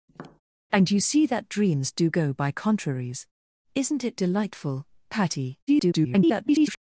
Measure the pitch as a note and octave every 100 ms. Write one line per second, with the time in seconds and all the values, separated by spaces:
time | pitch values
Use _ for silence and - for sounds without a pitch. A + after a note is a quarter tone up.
0 | _ - - _ _ _ _ G3+ F3+ G3+
1 | - D4 D#4 A#3 - G3+ G#3 C#3+ C3 -
2 | E3 E3+ D3 C3+ C#3+ - G#3+ G#3+ - C3
3 | B2 C3 - _ _ _ _ - C4 D4
4 | A#3+ - F#3 G3 G#3 - D3+ C3+ - -
5 | _ A3 F#3 - C3 C3 - D4 F3+ E3
6 | B2+ G3 E4 A3+ - D4 D4 -